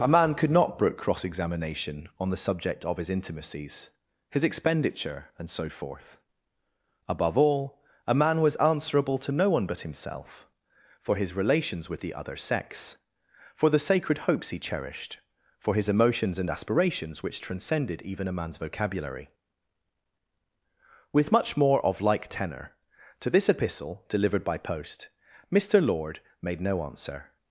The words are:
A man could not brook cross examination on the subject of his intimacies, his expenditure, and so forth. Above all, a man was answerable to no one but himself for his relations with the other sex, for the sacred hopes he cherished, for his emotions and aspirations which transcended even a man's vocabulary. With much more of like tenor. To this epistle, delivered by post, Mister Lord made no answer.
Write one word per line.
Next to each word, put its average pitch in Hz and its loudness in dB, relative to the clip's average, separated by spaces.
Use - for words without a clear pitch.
A 139 4
man 160 4
could 147 2
not 170 4
brook 98 4
cross - 0
examination 82 -4
on 95 0
the 92 -2
subject 90 -2
of 85 -2
his 87 -6
intimacies, 78 -4
his 143 0
expenditure, 113 -2
and 82 -8
so 80 -4
forth. - -12
Above 85 0
all, 139 2
a 120 4
man 160 4
was 151 4
answerable 143 2
to 139 -2
no 196 4
one 120 2
but 87 -4
himself - -8
for - 0
his 92 -2
relations 101 0
with 80 -6
the 87 -8
other 71 -8
sex, - -2
for - 2
the 147 4
sacred 180 2
hopes - 0
he - -6
cherished, 69 -6
for 101 0
his 104 2
emotions 104 2
and 92 -2
aspirations 107 -2
which - -6
transcended 95 -2
even 95 -6
a 92 -2
man's 82 -6
vocabulary. 78 -4
With 147 4
much - 2
more 139 4
of 95 2
like 104 2
tenor. 73 -6
To - -2
this 202 4
epistle, 104 -2
delivered 101 2
by 82 0
post, - -8
Mister 202 4
Lord 82 0
made 87 -4
no 92 0
answer. 71 -8